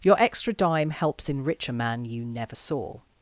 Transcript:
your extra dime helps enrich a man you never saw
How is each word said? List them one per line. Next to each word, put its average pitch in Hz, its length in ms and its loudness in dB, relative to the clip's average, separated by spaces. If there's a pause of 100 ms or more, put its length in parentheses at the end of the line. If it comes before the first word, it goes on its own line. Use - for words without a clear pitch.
your 190 160 8
extra - 320 2
dime 160 380 2
helps - 400 -2
enrich 143 400 -2
a 127 60 -4
man 120 320 -2
you 117 180 -6
never 117 320 -8
saw 117 460 -4 (220)